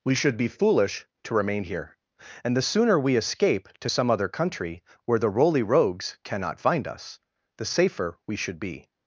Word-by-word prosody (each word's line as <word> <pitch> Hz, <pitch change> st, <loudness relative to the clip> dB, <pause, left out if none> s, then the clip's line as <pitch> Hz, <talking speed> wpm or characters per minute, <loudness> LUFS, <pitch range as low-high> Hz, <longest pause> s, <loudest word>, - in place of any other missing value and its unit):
We 130 Hz, +1 st, +2 dB
should 130 Hz, -1 st, +2 dB
be 120 Hz, -, +1 dB
foolish 195 Hz, -, +2 dB, 0.2 s
to -, -, -6 dB
remain 100 Hz, -1 st, 0 dB
here; 85 Hz, -, -8 dB, 0.5 s
and 125 Hz, +1 st, 0 dB
the 130 Hz, -, +3 dB
sooner 210 Hz, -, +4 dB
we 135 Hz, -3 st, +2 dB
escape 115 Hz, -, +1 dB
to -, -, -2 dB
some 125 Hz, -2 st, +2 dB
other 100 Hz, -4 st, +2 dB
country 90 Hz, -, -4 dB, 0.2 s
where 115 Hz, -1 st, +3 dB
the 110 Hz, -, +1 dB
Roly 135 Hz, -, +4 dB
Rogues 95 Hz, -3 st, +1 dB
cannot -, -, -5 dB
find -, -, +1 dB
us» -, -, -11 dB, 0.4 s
the -, -, -7 dB
safer 170 Hz, -, 0 dB
we 105 Hz, -, -5 dB
should 95 Hz, -5 st, -5 dB
be. -, -, -9 dB
115 Hz, 185 wpm, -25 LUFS, 100-140 Hz, 0.5 s, sooner